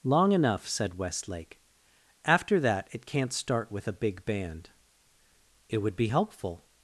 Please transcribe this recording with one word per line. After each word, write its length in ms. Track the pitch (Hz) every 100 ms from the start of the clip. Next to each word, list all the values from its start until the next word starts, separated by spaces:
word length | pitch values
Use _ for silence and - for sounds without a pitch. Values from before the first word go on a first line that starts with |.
"Long 280 | 131 147 196
enough," 360 | 196 135 98 -
said 300 | - 104 90
Westlake. 640 | 90 - - 87 82 - _ _ _ _ _ _
"After 340 | - 175 - 196
that 300 | 131 98 -
it 160 | 127
can't 280 | - 143 127
start 380 | - - 120 107
with 160 | 101 113
a 60 |
big 320 | 98 110 92
band. 440 | - 104 90 80 - _ _ _ _ _ _ _ _ _ _
It 100 | 110
would 160 | 104
be 140 | 95 113
helpful." 580 | 139 214 - 92 87 _ _